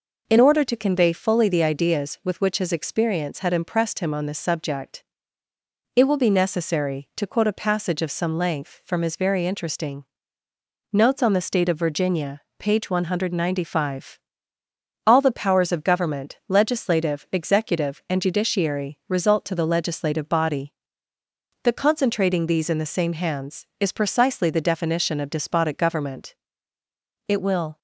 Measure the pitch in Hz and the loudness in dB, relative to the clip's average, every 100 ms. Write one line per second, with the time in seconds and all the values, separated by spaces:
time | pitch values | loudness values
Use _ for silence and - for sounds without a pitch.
0 | _ _ _ 226 262 302 285 226 202 180 | _ _ _ 6 8 6 0 -2 0 4
1 | 170 170 - 226 214 170 156 151 170 156 | 2 2 0 2 2 2 2 2 0 0
2 | 143 - 185 175 190 - 175 160 - - | -2 -6 -6 0 -2 0 -4 -4 -2 -2
3 | 226 185 147 - 185 175 170 226 226 - | 0 0 -4 -4 -2 -2 0 -2 -2 -4
4 | 160 151 147 147 - 170 - 139 135 - | -4 -2 -4 -4 -2 -2 -2 -6 -8 -18
5 | _ _ _ _ _ _ _ _ _ - | _ _ _ _ _ _ _ _ _ 4
6 | 269 294 240 196 185 180 - 156 143 139 | 4 4 4 4 2 -2 -2 -2 -2 -4
7 | - - 202 - 220 - 214 214 - 156 | -10 -8 -4 0 0 0 -2 -2 -2 -2
8 | 160 - 165 160 180 156 - - - 170 | -4 -2 -2 0 -2 -2 -8 -18 -6 -2
9 | 170 - 185 190 175 202 160 - 147 139 | -2 0 0 0 -2 -4 -6 -6 -6 -8
10 | - _ _ _ _ _ _ _ _ 202 | -14 _ _ _ _ _ _ _ _ 2
11 | 233 269 233 190 - 180 175 156 165 151 | 2 2 0 0 0 0 0 0 -2 0
12 | 185 170 139 143 _ _ 208 214 - 180 | -2 0 -4 -8 _ _ -2 0 0 -4
13 | 170 180 180 170 175 185 165 165 147 135 | -2 -2 -2 -2 -2 -2 -2 -2 -2 -6
14 | - - _ _ _ _ _ _ _ _ | -12 -20 _ _ _ _ _ _ _ _
15 | - 254 269 - 196 185 175 160 185 175 | 4 6 4 0 2 2 2 0 0 0
16 | 170 143 135 - - 196 220 240 - 165 | 0 -4 -8 -16 0 2 2 -2 0 0
17 | 160 147 - 185 - 196 - 160 143 143 | 0 -4 -4 -6 2 0 2 -2 -2 -6
18 | - 185 185 190 220 - 156 143 139 - | -4 -2 0 -2 -2 0 0 -2 -6 -10
19 | _ 185 208 208 - 170 160 170 170 - | _ 0 2 0 0 -2 0 0 -2 -4
20 | 156 156 151 160 160 143 143 _ _ _ | -2 -2 -2 0 0 -2 -8 _ _ _
21 | _ _ _ _ _ _ 240 233 285 311 | _ _ _ _ _ _ -2 2 0 2
22 | 247 - 185 170 165 165 156 156 156 - | 0 2 0 2 0 0 0 -2 -2 -2
23 | 170 160 175 143 139 - - _ 196 - | -2 -2 -4 -4 -8 -14 -20 _ -4 -2
24 | 208 - 262 - 165 156 156 165 160 165 | -2 2 0 2 0 2 0 -2 -2 -2
25 | - 147 143 151 - 170 160 147 170 165 | -2 -4 -4 -6 -2 0 -2 0 -2 -2
26 | 143 131 - _ _ _ _ _ _ _ | -6 -8 -16 _ _ _ _ _ _ _
27 | _ _ - 202 190 185 156 151 | _ _ -4 -2 0 0 -2 -6